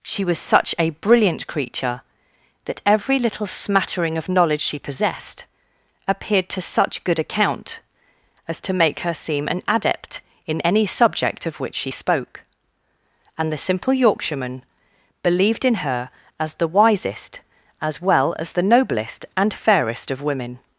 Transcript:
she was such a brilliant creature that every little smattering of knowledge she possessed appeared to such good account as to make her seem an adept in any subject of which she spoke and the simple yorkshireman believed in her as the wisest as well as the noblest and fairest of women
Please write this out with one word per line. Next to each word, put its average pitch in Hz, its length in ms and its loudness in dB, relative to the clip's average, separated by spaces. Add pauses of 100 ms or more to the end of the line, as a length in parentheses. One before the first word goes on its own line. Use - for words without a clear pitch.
she - 220 -4
was 170 140 2
such - 400 4
a 165 120 2
brilliant 208 560 2
creature 123 540 -4 (640)
that - 200 -6
every 214 340 2
little 220 280 -2
smattering 185 680 0
of 160 120 -6
knowledge 170 320 2
she - 180 -4
possessed - 680 -4 (640)
appeared 196 420 -2
to - 120 -2
such - 420 0
good 170 160 0
account - 640 -4 (640)
as 165 140 -4
to - 120 -4
make 170 280 -2
her 175 120 -4
seem 147 340 -2
an 180 200 -4
adept - 540 -4 (260)
in 147 140 -2
any 202 280 2
subject - 600 0
of 160 120 -6
which - 160 -6
she - 160 -4
spoke - 560 -2 (960)
and 160 140 0
the 156 40 -2
simple 185 380 0
yorkshireman 135 720 0 (580)
believed 190 420 2
in 247 120 2
her 131 340 -4 (280)
as 156 160 -4
the 165 140 0
wisest 190 720 2 (400)
as 156 220 -4
well 165 360 4
as - 140 -6
the 175 100 0
noblest 190 640 2 (120)
and 202 180 0
fairest 131 560 0
of 135 120 -4
women 127 360 -4 (200)